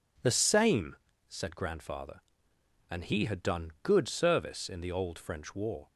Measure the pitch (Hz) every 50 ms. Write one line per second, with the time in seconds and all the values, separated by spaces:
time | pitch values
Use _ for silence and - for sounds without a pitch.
0 | _ _ _ _ - 127 - - - - - 208 226 233 180 110 80 69 67 _
1 | _ _ _ _ _ _ - - - 85 82 - 98 80 82 78 - - 76 71
2 | 69 69 - - _ _ _ _ _ _ _ _ _ _ _ _ _ _ 85 90
3 | 87 - 170 208 190 107 101 87 - 101 90 85 82 80 - _ _ - 202 190
4 | 120 - - - 165 170 170 131 85 - - - - - 98 85 85 90 87 92
5 | 95 87 82 - - - 90 76 76 - - 98 104 113 95 73 67 _ _